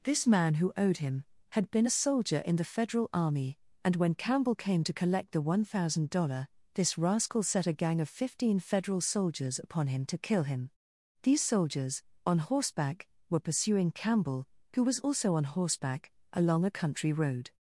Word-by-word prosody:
This 280 +2 +2
man 175 -9 +5
who 180 +4 +1
owed 195 -3 +3
him 135 -3 -4 0.3
had 215 -5 0
been 225 0 +3
a 245 - +3
soldier 245 - +2
in 170 - +1
the 170 -2 -1
Federal 230 0 -1
army, 145 -5 -1 0.2
and 185 -1 +2
when 170 -1 +3
Campbell 250 +5 +1
came 190 -4 0
to 175 - -1
collect 185 +2 -1
the 160 - +1
one 175 +8 +1
thousand 165 -7 -1
dollar 140 -6 -1 0.3
this 185 -6 +2
rascal 210 +6 +1
set 185 0 +1
a 170 - +2
gang 165 +1 0
of 155 -3 -1
fifteen 245 - -1
Federal 190 0 -1
soldiers 155 -9 0
upon 155 -4 -3
him 130 0 -2
to 155 +6 -4
kill 185 -2 0
him. 130 -1 -5 0.5
These 280 +3 +5
soldiers, 145 - 0 0.2
on 175 -1 +3
horseback, 160 - -2 0.2
were 165 -4 0
pursuing 180 +2 +2
Campbell, 160 -11 -1 0.3
who 250 -1 +2
was 250 -1 +1
also 265 -10 +1
on 155 - +2
horseback, 145 -3 -2 0.2
along 170 -1 +3
a 200 - +2
country 155 -5 -1
road. 140 -5 -2
175 Hz, 180 wpm, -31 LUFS, 150-215 Hz, 0.5 s, man